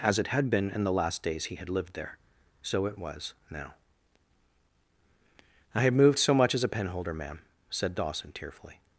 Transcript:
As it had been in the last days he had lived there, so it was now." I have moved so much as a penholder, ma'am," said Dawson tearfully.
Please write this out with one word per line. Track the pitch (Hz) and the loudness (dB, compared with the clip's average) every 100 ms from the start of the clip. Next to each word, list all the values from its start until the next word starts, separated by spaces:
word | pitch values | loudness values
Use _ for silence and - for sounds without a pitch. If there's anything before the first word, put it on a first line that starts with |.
As | 110 101 | 2 2
it | 101 | 0
had | 135 135 | 0 2
been | 107 98 | 2 0
in | 104 | 0
the | 98 | 0
last | 92 82 - | 2 0 -2
days | 85 80 | -4 -4
he | - | -8
had | - 85 | -10 -4
lived | 92 87 | -4 -4
there, | 82 80 - _ _ _ _ | -10 -12 -14 _ _ _ _
so | - 98 101 | -4 -2 -2
it | 104 | -4
was | 82 76 - - _ | -10 -10 -14 -16 _
now." | 76 69 - _ _ _ _ _ _ _ _ _ _ _ _ _ _ _ - _ _ _ | -12 -12 -16 _ _ _ _ _ _ _ _ _ _ _ _ _ _ _ -20 _ _ _
I | 113 | 0
have | 127 | 2
moved | 127 143 139 | 8 6 6
so | - | 4
much | 139 123 | 6 6
as | 123 | 4
a | 98 | -2
penholder, | - 95 90 85 | -2 -4 -4 -6
ma'am," | 80 71 76 _ _ _ | -6 -8 -12 _ _ _
said | - 92 | -4 -2
Dawson | 90 80 76 76 | -2 -4 -4 -10
tearfully. | - 73 - 78 - _ | -12 -12 -14 -20 -20 _